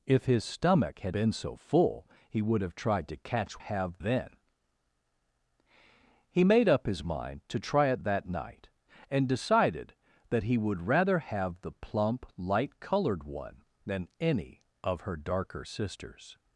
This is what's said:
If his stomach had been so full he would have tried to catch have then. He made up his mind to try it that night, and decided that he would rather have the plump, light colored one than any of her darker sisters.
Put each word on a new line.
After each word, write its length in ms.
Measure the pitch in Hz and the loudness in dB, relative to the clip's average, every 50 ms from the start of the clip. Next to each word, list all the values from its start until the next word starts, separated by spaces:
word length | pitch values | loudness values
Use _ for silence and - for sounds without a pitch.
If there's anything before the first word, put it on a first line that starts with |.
| _ | _
If 200 | - 135 127 - | 4 2 4 4
his 180 | - 127 113 - | 4 2 2 2
stomach 560 | - - - - 165 190 160 101 73 - - | -4 -6 0 2 4 4 4 4 0 -4 -6
had 160 | - 95 | -6 -2
been 200 | 87 101 110 113 | 0 2 2 2
so 240 | - - - - 60 | 0 0 -6 -10 -10
full 520 | - _ - - 165 175 110 - - - _ - _ _ _ | -10 _ 2 4 4 4 4 0 -4 -14 _ -20 _ _ _
he 120 | - 110 | -4 -2
would 200 | 104 110 113 107 | 0 2 2 0
have 140 | 98 87 - | 0 -2 -6
tried 320 | - - 113 104 95 80 - | -4 -2 0 0 0 -2 -6
to 60 | 78 | -12
catch 460 | - _ - - 117 101 - - | -14 _ -4 -4 -4 -4 -4 -8
have 420 | - - - 107 98 92 87 87 _ | -16 -10 -6 -4 -4 -4 -4 -6 _
then. 280 | 87 107 127 127 - - - _ _ _ _ _ _ _ _ _ _ _ _ _ _ _ _ _ _ _ _ _ _ _ _ _ _ _ _ _ _ _ _ _ _ _ _ _ _ _ | -2 -2 -2 -2 -2 -6 -16 _ _ _ _ _ _ _ _ _ _ _ _ _ _ _ _ _ _ _ _ _ _ _ _ _ _ _ _ _ _ _ _ _ _ _ _ _ _ _
He 140 | _ 180 180 | _ 4 6
made 240 | 190 214 240 240 190 | 6 6 6 6 6
up 180 | 147 123 _ | 4 4 _
his 180 | 120 98 78 73 | -2 -4 -4 -4
mind 380 | 85 80 65 60 67 69 71 _ _ | -4 -4 -4 -6 -8 -10 -12 _ _
to 120 | - 113 | -6 -6
try 280 | - - - 143 147 135 | -4 0 2 2 2 2
it 160 | 127 110 85 | 0 0 0
that 240 | 104 101 95 - 90 | -2 -2 -2 -2 -4
night, 420 | 87 80 65 - - _ - _ _ _ _ _ - - - _ | -6 -6 -6 -8 -14 _ -20 _ _ _ _ _ -20 -20 -10 _
and 180 | 139 139 135 123 | 0 0 2 2
decided 680 | 131 123 - - 214 226 196 127 85 67 62 - _ _ _ _ _ _ _ _ | 0 -2 2 2 4 4 4 2 0 -4 -12 -14 _ _ _ _ _ _ _ _
that 140 | 123 117 101 | -2 -2 0
he 120 | 113 123 | 2 0
would 300 | 117 107 107 101 87 85 | 2 2 0 -2 -2 0
rather 320 | 98 131 170 190 196 190 165 | 0 2 2 2 2 0 -2
have 420 | - - 113 101 95 92 87 - | -2 -4 -4 -2 -2 -4 -4 -8
the 120 | - 85 | -12 -12
plump, 520 | - _ - - - 107 104 107 120 127 - - _ - | -12 _ -14 -4 -2 0 0 0 0 -2 -8 -14 _ -10
light 420 | 90 90 98 107 135 135 _ _ | -4 0 0 0 0 -4 _ _
colored 440 | - - 190 202 196 135 101 82 71 | -4 -2 -2 0 0 0 -2 -2 -6
one 380 | 73 71 71 64 53 - - _ _ _ _ _ | -10 -10 -10 -10 -12 -16 -20 _ _ _ _ _
than 240 | 104 98 95 87 - _ _ | -6 -6 -6 -6 -8 _ _
any 440 | 165 165 151 104 71 64 - _ _ _ _ _ | -2 0 0 0 -4 -6 -16 _ _ _ _ _
of 200 | - 95 92 82 | -4 -4 -4 -4
her 140 | - 104 87 | -4 -8 -8
darker 480 | 76 73 87 90 95 90 _ - 73 65 | -6 -4 -4 -2 -2 -4 _ -10 -12 -12
sisters. 720 | - - - 107 92 - - - - - - - - - _ _ _ _ | -10 -8 -6 -6 -6 -8 -12 -16 -16 -16 -20 -20 -20 -20 _ _ _ _